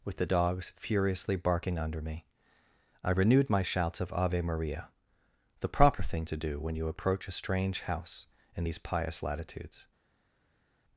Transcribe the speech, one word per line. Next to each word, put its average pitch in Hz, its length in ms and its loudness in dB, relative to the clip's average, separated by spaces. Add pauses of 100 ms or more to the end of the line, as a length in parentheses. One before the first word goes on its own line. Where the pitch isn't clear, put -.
With 95 140 -6
the 92 80 2
dogs 90 540 2
furiously 98 580 0
barking 87 420 0
under 80 240 -4
me, 78 240 -6 (760)
I 92 80 0
renewed 110 400 6
my 95 140 2
shouts 85 360 -2
of 92 120 -4
"Ave 87 300 0
Maria" 80 480 -4 (720)
the 120 80 -4
proper - 360 6
thing 80 220 0
to 80 100 -4
do 76 240 -4
when 80 160 -4
you 80 100 -4
approach 92 420 -2
a 95 40 -6
strange 95 500 -2
house - 460 -6 (260)
in 87 100 -2
these 82 160 -2
pious 82 440 -4
latitudes. 80 640 -8 (1120)